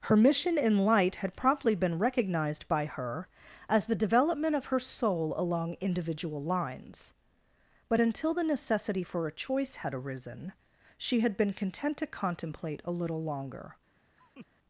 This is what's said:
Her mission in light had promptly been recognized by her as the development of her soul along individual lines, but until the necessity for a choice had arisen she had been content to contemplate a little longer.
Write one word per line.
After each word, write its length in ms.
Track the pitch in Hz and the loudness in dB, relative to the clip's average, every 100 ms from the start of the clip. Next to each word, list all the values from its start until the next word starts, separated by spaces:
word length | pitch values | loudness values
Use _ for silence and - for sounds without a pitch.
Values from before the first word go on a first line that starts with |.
Her 120 | - 214 | 6 8
mission 400 | 240 294 359 330 | 8 6 2 2
in 220 | 233 202 | 2 4
light 360 | 196 226 185 | 4 4 2
had 200 | - 190 | 0 -6
promptly 400 | - 254 294 233 | 0 0 2 0
been 240 | 196 180 165 | 2 0 2
recognized 680 | 208 - 190 170 151 151 - | 0 2 0 0 -2 -4 -2
by 180 | 156 | -2
her 420 | 151 - 123 131 - _ - - - | -2 -6 -6 -6 -10 _ -20 -20 0
as 160 | 214 | 2
the 100 | - | 2
development 600 | 202 196 233 302 294 311 | 0 4 4 4 2 0
of 100 | 294 | 0
her 140 | - 262 | 0 -2
soul 540 | - - 226 170 156 - | -2 0 0 0 -2 0
along 380 | 175 170 165 - | 0 0 -2 -4
individual 640 | 190 180 165 156 165 151 | -2 -2 -2 -4 -6 -6
lines, 720 | 147 180 143 135 - - - _ _ _ _ _ _ _ _ | -2 -2 -2 -8 -12 -14 -14 _ _ _ _ _ _ _ _
but 140 | 226 | 2
until 320 | 233 - 320 | 2 2 0
the 120 | 330 | 0
necessity 600 | 320 277 - 214 - 185 | 0 0 0 0 0 -2
for 220 | 175 175 160 | -2 -2 -2
a 60 | |
choice 440 | - - 269 277 - | -4 -2 -2 -2 -4
had 180 | 147 | -4
arisen 600 | 127 135 131 123 117 170 - _ _ - _ | -4 -6 -8 -10 -10 -12 -12 _ _ -20 _
she 240 | - 247 | 0 2
had 160 | 226 196 | 2 2
been 160 | 202 | 0
content 460 | 196 190 - 294 294 | 2 -4 -2 -2 -2
to 80 | 302 | -6
contemplate 760 | - 185 170 160 - 160 151 - | -2 -2 -2 -6 -6 -6 -6 -4
a 60 | |
little 300 | 175 170 160 | -2 -2 -2
longer. 540 | 160 143 135 117 - - _ _ _ _ _ 277 - _ | -2 -4 -6 -10 -12 -16 _ _ _ _ _ -20 -20 _